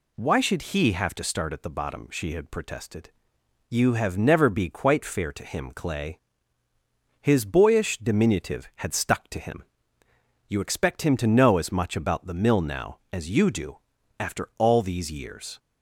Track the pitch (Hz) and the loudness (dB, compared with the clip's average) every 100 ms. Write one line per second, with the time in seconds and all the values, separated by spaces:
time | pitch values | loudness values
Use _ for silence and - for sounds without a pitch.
0 | _ - 120 214 262 180 - 196 139 87 | _ -6 0 2 2 -2 0 2 2 2
1 | 90 - - - 80 76 85 73 73 55 | -2 -2 -6 -4 -4 -6 -8 -6 -6 -8
2 | 55 - 82 80 69 - - 62 - - | -12 -8 -6 -6 -8 -12 -10 -14 -12 -16
3 | - _ _ _ _ _ _ 117 123 117 | -18 _ _ _ _ _ _ 2 2 2
4 | 107 92 117 165 139 95 87 - 139 147 | 0 2 4 6 4 2 -4 0 2 2
5 | - - 78 - - 87 65 - 87 73 | -2 -6 -6 -8 -10 -8 -8 -10 -8 -6
6 | 76 - _ _ _ _ _ _ _ _ | -8 -12 _ _ _ _ _ _ _ _
7 | _ _ - 143 104 170 214 226 208 - | _ _ 2 2 4 4 6 4 0 -4
8 | 110 104 113 92 - 62 - - 92 - | 0 4 4 2 -2 -10 -10 -10 -6 -4
9 | - - _ - - - - _ _ _ | 0 -2 _ -12 -12 -14 -18 _ _ _
10 | _ _ _ _ _ 101 90 - - - | _ _ _ _ _ -4 -2 -2 -2 0
11 | 160 127 113 113 131 92 78 92 87 92 | 0 2 4 6 6 6 0 -4 -4 -4
12 | 80 80 85 87 113 107 78 67 53 - | -4 -4 -6 0 2 2 0 -6 -10 -14
13 | _ 92 78 120 202 98 73 - _ _ | _ -10 -2 0 2 0 -10 -14 _ _
14 | _ _ 101 - - - 113 117 95 90 | _ _ -8 -6 -10 0 2 4 0 -6
15 | 80 76 58 - - - _ _ | -6 -10 -12 -14 -16 -18 _ _